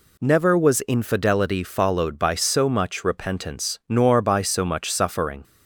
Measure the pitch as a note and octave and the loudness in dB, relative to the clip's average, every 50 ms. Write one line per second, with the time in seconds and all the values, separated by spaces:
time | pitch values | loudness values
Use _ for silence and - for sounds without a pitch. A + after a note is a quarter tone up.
0 | _ _ _ _ B2 C3+ D3+ E3 D#3+ F3+ F3+ F3 D#3+ D3+ B2+ - - - B2+ A#2+ | _ _ _ _ 0 2 2 2 4 2 2 4 4 4 2 2 -2 -2 -2 -2
1 | A2+ - A2+ G2 F#2 G#2+ G2+ G2+ G2+ F2 G2+ F#2 F2+ - - - G2 F#2+ F#2+ F2+ | 0 -2 -2 0 2 2 2 2 2 0 0 -4 -4 -4 -2 0 0 2 2 0
2 | E2 D#2 D2 D2 E2+ E2 E2+ - - - - C#3 C3+ C#3 B2+ G#2+ F2+ F2 - - | -2 -2 -2 -2 -2 -2 0 -2 -2 -2 0 0 0 2 2 0 -2 -2 -4 -4
3 | - F#2 E2+ - - F#2+ F#2 F2+ - E2+ C#2+ B1+ - - - - _ - A2+ A#2+ | -4 -4 -4 -2 -6 -6 -6 -6 -6 -10 -8 -8 -8 -8 -8 -10 _ -2 0 2
4 | B2 B2+ B2 A#2+ G#2+ G#2 G2 G2+ F#2+ - - - F#2 F2 E2 D2+ - - - - | 4 4 4 4 4 2 0 0 0 -2 -2 -2 0 -2 -2 -2 -4 -6 -2 -2
5 | G2 E2+ - F#2+ E2+ D2 C#2 C#2 C#2 _ _ _ _ | -2 -2 0 -4 -4 -4 -4 -10 -16 _ _ _ _